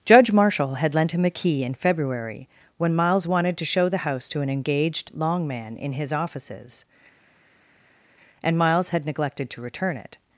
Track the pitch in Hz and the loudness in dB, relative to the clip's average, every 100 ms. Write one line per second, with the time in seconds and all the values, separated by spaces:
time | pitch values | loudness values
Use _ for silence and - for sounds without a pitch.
0 | - 240 240 208 202 - 139 135 156 151 | 10 8 8 4 4 2 -2 0 0 2
1 | 160 175 180 - 180 143 127 135 180 165 | 0 2 0 0 0 0 -2 0 0 0
2 | 135 123 113 110 131 _ _ _ 170 165 | -2 -4 -6 -10 -16 _ _ _ 0 2
3 | 170 190 175 180 175 175 160 185 180 180 | 2 2 2 0 0 -2 -2 0 0 0
4 | 151 131 - 147 139 135 131 143 160 160 | -4 -6 -4 -4 -2 -2 -2 0 0 -2
5 | - - 160 180 156 123 110 113 143 131 | -10 -4 -2 -2 -4 -6 -10 -8 -6 -6
6 | 143 147 165 143 - 107 113 - - _ | -4 -4 -4 -8 -12 -16 -16 -18 -20 _
7 | - _ _ _ _ _ _ _ _ _ | -20 _ _ _ _ _ _ _ _ _
8 | _ _ _ _ - 165 165 170 180 170 | _ _ _ _ -2 2 2 2 0 -2
9 | 147 147 147 - 131 - 123 - 190 135 | -4 -4 -4 -4 -8 -8 -12 -6 -6 -6
10 | - - _ | -12 -20 _